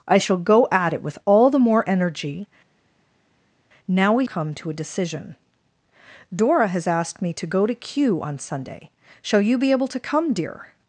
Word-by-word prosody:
I 190 - +6
shall 195 -1 +1
go 215 +8 +5
at 175 -4 +2
it - - -6
with 150 -1 -8
all 210 +6 +7
the 285 0 +2
more 225 -2 +4
energy, 180 -1 -3 1.4
now 190 +2 +3
we 255 +2 +2
come 160 -10 -6
to 160 +3 -10
a 155 - -6
decision.' 155 +1 -7 1.0
'Dora 225 - +3
has 180 -1 -4
asked 170 0 -2
me 175 -3 -3
to 180 - -8
go 190 +5 +1
to 245 - -3
Kew 240 - -2
on 145 -1 -8
Sunday. 135 -1 -11 0.3
Shall 210 -1 +2
you 240 +5 +2
be 270 +1 +1
able 265 0 +1
to 255 0 -7
come, 300 +1 -1
dear? 165 -6 -8
190 Hz, 180 wpm, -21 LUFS, 165-235 Hz, 1.4 s, all